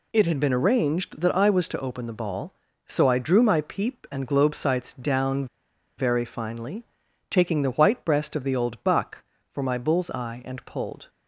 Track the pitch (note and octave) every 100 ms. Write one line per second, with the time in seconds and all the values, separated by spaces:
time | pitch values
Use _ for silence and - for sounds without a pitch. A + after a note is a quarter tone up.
0 | _ A3 E3+ D3 C#3 B2+ D#3+ B3+ D3+ E3
1 | - - E3 - G#3 F#3 - - C3 B2
2 | A#2 A2 G#2+ F#2+ E3 _ _ _ - -
3 | C#3 B2+ A#2+ G3 A#3+ E3 D3+ - A3 -
4 | - C#3 C3 C#3 D3 D3 C#3+ B2+ - -
5 | C3+ C3+ C3+ C#3 C3 _ _ _ _ _
6 | B2+ A#2+ A#2+ - A2 A#2 A#2 G3+ - _
7 | _ _ _ F#3 F3+ D#3 C#3 A#2+ D#3+ B3
8 | - D3 D3 C#3+ C3 C3 A#2+ A2+ F#3+ D#3
9 | - - _ _ _ - C3 B2 B2 E3+
10 | F3 B2+ A#2+ A#2+ - B2+ - C#3 G#2 -
11 | - _